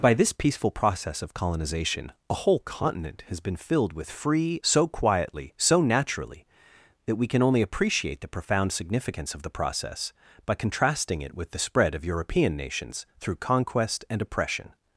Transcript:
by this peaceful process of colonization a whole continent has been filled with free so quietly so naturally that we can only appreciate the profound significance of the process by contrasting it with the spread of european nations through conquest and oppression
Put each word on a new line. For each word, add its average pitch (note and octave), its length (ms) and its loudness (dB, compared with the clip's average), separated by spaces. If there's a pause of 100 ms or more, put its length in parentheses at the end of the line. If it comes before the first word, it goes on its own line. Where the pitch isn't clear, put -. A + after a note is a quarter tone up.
by B2 140 8
this F#3+ 180 4
peaceful - 380 0
process F#2+ 500 -2
of - 140 -10
colonization E2 760 -4 (160)
a - 60 -2
whole - 280 2
continent - 680 -6
has E2+ 120 -6
been F2+ 160 -4
filled A#2 380 0
with D#2 160 -8
free D#3+ 520 -2
so D3+ 240 4
quietly F2+ 720 0
so F3 240 6
naturally A#2 640 0 (600)
that A2+ 100 2
we A#2 140 0
can B2 120 4
only B2+ 200 6
appreciate G#2 580 0
the - 140 -12
profound G2 400 0
significance E2+ 600 -4
of D2 100 -12
the - 120 -10
process - 560 -4 (340)
by G#2+ 100 0
contrasting A2 680 0
it C#2 140 -10
with E2+ 160 -8
the - 80 -8
spread F2+ 360 2
of D#2 100 -6
european E2+ 520 0
nations - 500 -8 (140)
through F#2 160 -4
conquest B2 720 0
and A2+ 120 -4
oppression - 520 -4 (240)